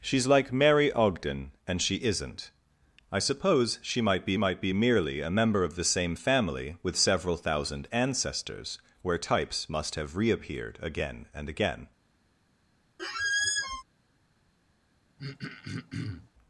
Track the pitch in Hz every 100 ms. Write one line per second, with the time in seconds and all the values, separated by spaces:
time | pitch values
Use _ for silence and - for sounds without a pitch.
0 | - 135 127 139 135 127 147 147 147 -
1 | 107 87 73 69 69 _ - 90 - 95
2 | 120 90 65 - - _ _ _ _ _
3 | _ 98 - 139 190 151 117 - - 127
4 | 110 92 98 95 95 90 98 95 120 113
5 | 76 69 76 101 113 101 87 78 85 95
6 | 87 82 - 135 95 65 67 87 92 85
7 | - 92 87 82 82 76 71 71 - 117
8 | 131 131 73 - - 50 - - _ _
9 | 90 85 - 110 73 - - 78 76 -
10 | 73 85 113 95 - 69 57 - 82 76
11 | 73 58 - 76 73 76 98 58 - _
12 | _ _ _ _ _ _ _ _ _ _
13 | - - 807 807 - - 1077 1047 - _
14 | _ _ _ _ _ _ _ _ _ _
15 | _ _ 139 135 - - - 107 - 107
16 | 110 90 - _